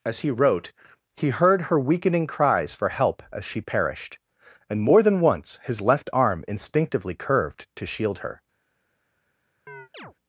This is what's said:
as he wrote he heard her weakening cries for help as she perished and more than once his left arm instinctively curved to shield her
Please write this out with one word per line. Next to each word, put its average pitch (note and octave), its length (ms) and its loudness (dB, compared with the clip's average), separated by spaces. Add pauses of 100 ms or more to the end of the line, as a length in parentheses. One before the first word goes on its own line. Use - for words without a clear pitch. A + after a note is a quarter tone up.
as A2+ 180 -4
he D3 100 -2
wrote A#2 400 2 (440)
he D3+ 140 -2
heard F3+ 320 4
her D#3+ 180 0
weakening E3+ 460 0
cries A2+ 480 0
for G2 160 -2
help - 320 0 (100)
as - 140 -8
she - 160 -6
perished - 560 -4 (500)
and G#2+ 140 -4
more E3+ 220 6
than G3+ 160 4
once C#3+ 420 0
his A#2 180 -6
left A#2 320 2
arm G#2+ 360 2
instinctively G#2+ 680 -2
curved F2+ 640 -2
to - 100 -10
shield G2+ 400 -4
her - 160 -10 (1900)